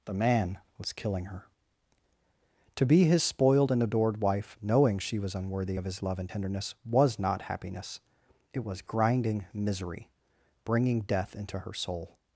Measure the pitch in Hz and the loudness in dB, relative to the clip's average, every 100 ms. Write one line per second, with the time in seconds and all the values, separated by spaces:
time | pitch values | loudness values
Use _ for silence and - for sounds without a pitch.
0 | - 98 117 120 92 98 _ - - - | -4 0 4 4 0 -4 _ -12 -12 -6
1 | 107 95 92 95 - _ _ _ _ _ | -4 -4 -6 -10 -14 _ _ _ _ _
2 | _ _ _ _ _ _ _ - 127 165 | _ _ _ _ _ _ _ -2 6 6
3 | 165 170 - - 135 139 139 123 113 110 | 6 4 2 4 4 6 4 2 2 2
4 | 110 107 101 101 - - 104 120 139 98 | 0 2 0 0 -4 -8 2 4 4 2
5 | - 110 98 95 95 95 92 95 92 90 | -4 -4 -4 -6 -4 -4 -2 -4 -4 -4
6 | 95 95 92 104 98 98 - - 113 123 | -4 -4 -6 -6 -4 -4 -6 -12 0 4
7 | 139 104 95 92 - 95 92 92 - - | 4 2 -2 -2 -6 -8 -8 -12 -12 -16
8 | _ _ _ _ _ 135 104 92 - 113 | _ _ _ _ _ -8 -8 -10 -6 2
9 | 113 127 113 107 95 107 104 92 90 82 | 2 4 0 -2 -6 -4 -2 -2 -6 -10
10 | - _ _ _ _ _ - 117 127 117 | -14 _ _ _ _ _ -2 0 2 0
11 | 101 95 - - 104 95 - - - 87 | 0 -2 -2 -10 -8 -8 -10 -8 -6 -6
12 | 82 _ _ | -8 _ _